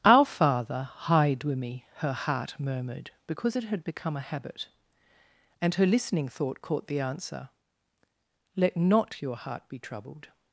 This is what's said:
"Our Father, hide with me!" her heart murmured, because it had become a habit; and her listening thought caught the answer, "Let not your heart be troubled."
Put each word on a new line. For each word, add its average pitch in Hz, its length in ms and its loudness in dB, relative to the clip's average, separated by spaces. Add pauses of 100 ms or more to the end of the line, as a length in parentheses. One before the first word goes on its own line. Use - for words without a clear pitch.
"Our 254 220 10
Father, 131 640 0
hide 147 520 2
with 139 160 -2
me!" 123 260 -8 (120)
her 143 160 -2
heart 131 460 -4
murmured, 127 520 -6 (160)
because 220 280 -4
it 247 100 -4
had 208 180 -6
become 156 320 -6
a 139 60 -6
habit; - 480 -10 (920)
and 175 140 0
her 190 100 4
listening 185 440 0
thought - 320 -6
caught - 260 -4
the 143 140 -4
answer, 131 480 -8 (1040)
"Let 185 220 2
not 185 440 4
your 131 140 -6
heart - 320 -10
be 135 100 -12
troubled." 127 520 -14 (240)